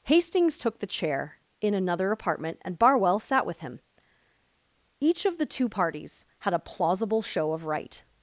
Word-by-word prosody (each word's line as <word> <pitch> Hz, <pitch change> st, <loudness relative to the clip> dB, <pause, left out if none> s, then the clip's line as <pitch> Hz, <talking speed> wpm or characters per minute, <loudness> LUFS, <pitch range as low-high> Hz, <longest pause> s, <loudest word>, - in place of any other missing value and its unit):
Hastings 335 Hz, +1 st, +4 dB
took 230 Hz, -7 st, -3 dB
the 205 Hz, -, -5 dB
chair 155 Hz, -6 st, -2 dB, 0.2 s
in 210 Hz, -1 st, +1 dB
another 185 Hz, 0 st, 0 dB
apartment, 165 Hz, -6 st, -3 dB
and 180 Hz, -2 st, -8 dB
Barwell 230 Hz, -7 st, +6 dB
sat 265 Hz, +4 st, +1 dB
with -, -, -7 dB
him. -, -, -11 dB, 1.2 s
Each 330 Hz, +7 st, +2 dB
of 375 Hz, -4 st, +1 dB
the 305 Hz, -, 0 dB
two 255 Hz, -3 st, -1 dB
parties 170 Hz, -8 st, -3 dB
had -, -, -2 dB
a -, -, +2 dB
plausible 220 Hz, +6 st, 0 dB
show 155 Hz, -6 st, -1 dB
of 160 Hz, 0 st, -6 dB
right. 155 Hz, -1 st, -5 dB
205 Hz, 170 wpm, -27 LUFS, 170-265 Hz, 1.2 s, Barwell